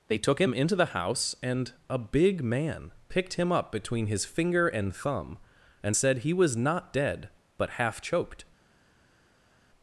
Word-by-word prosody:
They -, -, +1 dB
took 135 Hz, +8 st, +2 dB
him 185 Hz, -9 st, +4 dB
into 140 Hz, -, +2 dB
the 175 Hz, -4 st, +4 dB
house, -, -, -1 dB
and 125 Hz, -1 st, -3 dB, 0.2 s
a 130 Hz, -, -1 dB
big 150 Hz, -, +3 dB
man 130 Hz, +6 st, -3 dB, 0.2 s
picked 185 Hz, 0 st, -1 dB
him 175 Hz, 0 st, 0 dB
up 170 Hz, -, +1 dB
between 110 Hz, +1 st, -3 dB
his 105 Hz, -3 st, 0 dB
finger 175 Hz, +1 st, +2 dB
and 100 Hz, -, -2 dB
thumb -, -, -5 dB, 0.4 s
and 105 Hz, 0 st, +2 dB
said 130 Hz, +4 st, +4 dB
he 155 Hz, +7 st, -1 dB
was 175 Hz, -10 st, +4 dB
not 150 Hz, +9 st, -1 dB
dead 140 Hz, +2 st, -1 dB, 0.3 s
but -, -, -2 dB
half -, -, -2 dB
choked. -, -, -3 dB
135 Hz, 165 wpm, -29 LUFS, 115-175 Hz, 0.4 s, him